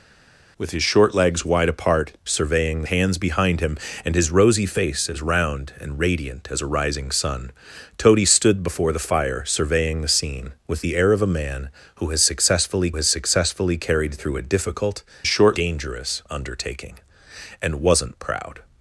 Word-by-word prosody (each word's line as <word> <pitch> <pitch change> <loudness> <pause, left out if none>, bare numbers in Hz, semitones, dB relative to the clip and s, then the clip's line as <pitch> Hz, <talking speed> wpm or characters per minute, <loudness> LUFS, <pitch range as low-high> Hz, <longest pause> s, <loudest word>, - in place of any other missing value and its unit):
With - - -7
his - - -2
short 105 +1 +5
legs 90 -3 +1
wide 85 0 +2
apart, 80 -2 0
surveying 80 0 -1
hands 90 +1 0
behind 90 -1 0
him, 75 -2 -3 0.3
and 85 - -2
his 85 -3 +2
rosy 105 +2 +4
face 90 - -1
as 75 - -8
round 75 -5 -1
and 70 -1 -10
radiant 80 -7 -3
as - - -2
a 70 - -6
rising 75 -2 -3
sun, 65 -4 -2 0.5
Toady 110 -2 +6
stood 95 +1 +6
before 85 -2 -2
the 80 - -5
fire 70 -4 -2
surveying 80 0 -1
the 75 - -7
scene 70 -4 0 0.2
with 80 - -5
the 85 - -3
air 90 +3 +3
of 105 0 +2
a 95 -4 +1
man 70 -3 -7 0.3
who - - -6
has 80 0 +3
successfully 90 -1 +3
has 80 0 +1
successfully 85 0 +1
carried 75 -2 -2
through 75 -2 -6
a 65 - -6
difficult 100 +7 -3 0.2
short 105 -1 +5
dangerous 85 -4 -4
undertaking, 65 -4 -9 0.6
and 75 -3 -4
wasn't - - +2
proud. - - -8
80 Hz, 165 wpm, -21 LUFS, 75-90 Hz, 0.6 s, Toady